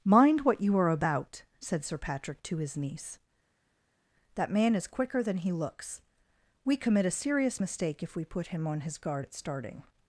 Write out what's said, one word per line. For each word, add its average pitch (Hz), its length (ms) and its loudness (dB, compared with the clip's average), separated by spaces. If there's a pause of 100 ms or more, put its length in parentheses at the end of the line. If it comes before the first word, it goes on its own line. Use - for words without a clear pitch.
"Mind 277 360 8
what 262 180 2
you 202 200 2
are 175 100 4
about," 151 540 -2 (160)
said - 260 -6
Sir 151 140 -6
Patrick 143 420 -8
to - 160 -6
his 151 180 -6
niece. 143 440 -10 (1160)
"That 170 180 -2
man 220 240 4
is 175 100 -4
quicker 254 340 -2
than 202 180 -2
he 180 120 -2
looks. - 500 -6 (640)
We 269 140 2
commit 202 280 2
a 180 60 2
serious 269 500 0
mistake 175 440 -4
if - 120 -8
we 165 120 -6
put - 220 -6
him 160 180 -4
on 151 140 -4
his 151 180 -8
guard 143 260 -4
at - 140 -12
starting." 139 480 -8 (260)